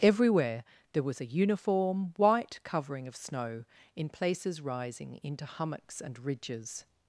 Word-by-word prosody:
Everywhere, 200 - +7 0.3
there 150 -3 +3
was 140 -2 -3
a 130 - -5
uniform, 190 - +2
white 215 +3 +5
covering 140 -5 -3
of 125 -2 -10
snow, 115 -3 -6 0.3
in 155 -1 -2
places 180 0 -1
rising 120 - -6
into 145 +1 -7
hummocks 155 +2 -6
and 130 -6 -10
ridges. 120 -3 -6
150 Hz, 135 wpm, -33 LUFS, 125-185 Hz, 0.3 s, Everywhere